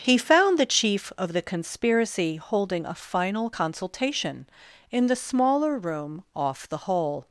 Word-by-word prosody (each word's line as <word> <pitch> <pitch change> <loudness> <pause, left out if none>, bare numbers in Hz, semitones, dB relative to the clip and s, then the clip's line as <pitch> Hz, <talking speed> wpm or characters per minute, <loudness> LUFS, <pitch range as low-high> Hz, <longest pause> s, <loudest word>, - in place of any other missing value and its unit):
He 255 -1 +7
found 340 +9 +6
the 275 - +4
chief 210 -5 +2
of 185 -2 -4
the 175 0 -1
conspiracy 185 0 -1
holding 185 0 -2
a 170 - -7
final 200 +7 -2
consultation 185 - -3 0.5
in 245 0 +3
the 255 - +2
smaller 265 +3 +1
room 155 -1 -7
off 140 -3 -4
the 155 -1 -8
hall. 170 -6 -2
200 Hz, 150 wpm, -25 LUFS, 170-250 Hz, 0.5 s, He